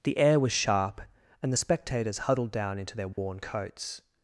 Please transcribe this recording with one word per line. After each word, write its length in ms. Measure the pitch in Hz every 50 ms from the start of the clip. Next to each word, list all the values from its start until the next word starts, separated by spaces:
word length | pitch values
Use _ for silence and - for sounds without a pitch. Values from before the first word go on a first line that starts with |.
| -
The 140 | 147 -
air 220 | - 143 147 156 147
was 120 | 135 120
sharp, 500 | - - - - 104 98 95 98 - - - - _ _ _ _ - _ -
and 80 | 131
the 60 | 131
spectators 640 | - - - 170 160 - - 135 120 110 110 101 -
huddled 320 | - - 135 123 120 113
down 260 | - 113 104 98 98
into 180 | 98 98 - -
their 120 | 113 98
worn 320 | 95 95 - 98 95 92
coats. 640 | 95 - - - 107 98 95 _ - - - - - _ _ _ _